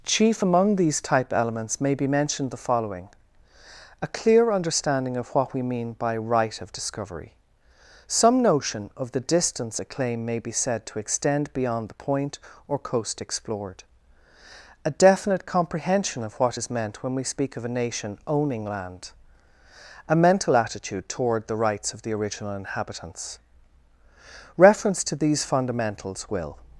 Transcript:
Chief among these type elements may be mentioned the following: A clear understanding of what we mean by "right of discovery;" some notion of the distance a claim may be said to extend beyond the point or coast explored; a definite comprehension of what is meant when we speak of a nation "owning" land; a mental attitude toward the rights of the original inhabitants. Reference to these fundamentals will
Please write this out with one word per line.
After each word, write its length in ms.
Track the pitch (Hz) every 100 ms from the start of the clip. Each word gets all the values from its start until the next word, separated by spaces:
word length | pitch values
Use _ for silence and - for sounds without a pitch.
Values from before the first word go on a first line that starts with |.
Chief 380 | - - 220 220
among 360 | 190 175 202 196
these 240 | 165 143
type 320 | - 139 127
elements 480 | - 113 113 110 -
may 120 | 139
be 140 | 139 139
mentioned 440 | 143 147 - 131
the 140 | - -
following: 440 | 120 110 90 95 - _ _ _ - - - - -
A 60 | -
clear 420 | - 226 226 233
understanding 680 | 202 165 - - 135 131 123
of 180 | 120 147
what 180 | 131
we 80 | 135
mean 300 | 123 123 117
by 240 | 113 117 113
"right 460 | 110 117 113 -
of 100 | -
discovery;" 640 | - - - 101 82 82 _ _ _ _ _ - - -
some 340 | - 226 254
notion 480 | 233 147 - 110 101 -
of 160 | 127
the 80 | 131
distance 580 | 120 170 170 - 117 98
a 40 |
claim 400 | 95 - 123 117
may 140 | 113 117
be 140 | 117
said 340 | - 135 113 -
to 140 | 107
extend 520 | 104 - 147 143 143
beyond 360 | 131 127 117 107
the 80 | -
point 420 | - 139 143 - - - -
or 100 | 143
coast 420 | - 123 107 -
explored; 640 | 95 - - 104 101 95 - _ _ _ _ - - - - - -
a 60 |
definite 540 | - 190 190 208 185 -
comprehension 760 | 180 165 160 175 196 185 131
of 160 | 110 -
what 220 | 123 117
is 120 | -
meant 320 | 120 107 -
when 140 | 131 131
we 80 |
speak 320 | 127 - 135 -
of 80 |
a 140 | 120 123
nation 420 | 120 - 107 104 -
"owning" 380 | 147 147 117 104
land; 460 | 101 90 90 - - - - _ _ - - - - -
a 60 | 160
mental 420 | 170 196 - 127
attitude 500 | 107 104 - 98 -
toward 400 | - 123 113 107
the 80 | 110
rights 380 | 110 104 -
of 80 | 110
the 120 | 117
original 400 | 107 104 - 104
inhabitants. 840 | 98 95 120 104 - 85 - - - _ - _ _ _ _ _ _ - - - -
Reference 480 | 185 214 214 180 -
to 100 | 151
these 300 | 151 147 -
fundamentals 840 | 139 127 120 110 98 95 95 -
will 280 | 98 76 - -